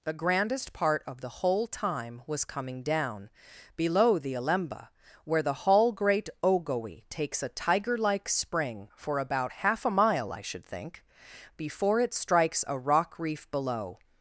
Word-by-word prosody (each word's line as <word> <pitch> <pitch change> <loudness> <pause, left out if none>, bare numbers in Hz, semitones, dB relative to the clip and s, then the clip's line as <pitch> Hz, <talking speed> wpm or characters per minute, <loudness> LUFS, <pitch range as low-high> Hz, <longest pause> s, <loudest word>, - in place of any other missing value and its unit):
The 155 - -3
grandest 190 - 0
part 155 -3 +1
of 130 - -11
the 125 - -8
whole 190 - 0
time 125 - -5
was 150 -3 -2
coming 130 -2 -8
down, 130 -9 -2 0.5
below 185 +8 +4
the 135 -4 -5
Alemba, 160 +7 -2 0.4
where 160 0 +1
the 145 -2 0
hall 200 - +5
great 205 0 +1
Ogowe 140 - 0
takes 150 -3 -3
a - - -4
tiger 205 +7 0
like 200 -2 0
spring 120 -12 -1
for 145 -2 -3
about 130 -1 -2
half 210 - 0
a - - +2
mile, 200 - +3
I - - -9
should - - -7
think, - - -12 0.5
before 200 +8 0
it 240 -1 +1
strikes 165 -6 +3
a 140 - -3
rock 150 +5 +2
reef 155 -2 -6
below. 125 -9 -4
160 Hz, 160 wpm, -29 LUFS, 135-200 Hz, 0.5 s, hall